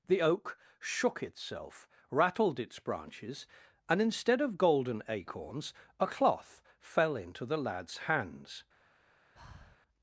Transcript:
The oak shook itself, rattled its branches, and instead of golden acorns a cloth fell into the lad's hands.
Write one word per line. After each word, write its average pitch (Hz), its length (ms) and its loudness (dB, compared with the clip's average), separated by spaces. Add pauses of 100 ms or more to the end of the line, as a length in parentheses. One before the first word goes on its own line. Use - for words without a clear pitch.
The 180 160 4
oak 165 340 2 (220)
shook - 420 -2
itself, - 680 -10 (220)
rattled 170 500 2
its 110 200 -8
branches, 104 680 -6 (420)
and 175 140 4
instead 233 400 2
of 247 160 -2
golden 135 500 4
acorns 110 680 -6 (240)
a 190 80 4
cloth - 560 0 (160)
fell 160 360 2
into 90 300 -8
the 143 120 -2
lad's 95 400 -4 (120)
hands. 85 540 -2 (1400)